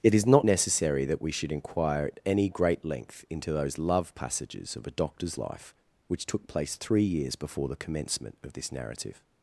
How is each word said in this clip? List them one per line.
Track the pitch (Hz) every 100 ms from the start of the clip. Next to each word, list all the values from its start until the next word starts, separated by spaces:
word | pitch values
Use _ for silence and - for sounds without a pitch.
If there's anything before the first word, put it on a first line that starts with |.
It | 113
is | 107
not | 110 139
necessary | 110 92 - - 80 71 67
that | 80
we | 80
should | - 73
inquire | 73 - - 78 73 73
at | -
any | - 98 101
great | 92 87 85
length | 80 67 55 - -
into | 80 78
those | 78 71 69
love | 82 90 85
passages | - 65 - - 50 - -
of | 52
a |
doctor's | - 80 - 87 -
life | - - - _ _ _ _
which | 90 -
took | - -
place | - 73 -
three | - 107
years | 104 82 67
before | - 73 - 67
the | 69
commencement | - 78 - - 55 -
of | 65
this | - -
narrative. | 67 57 58 50 - _ _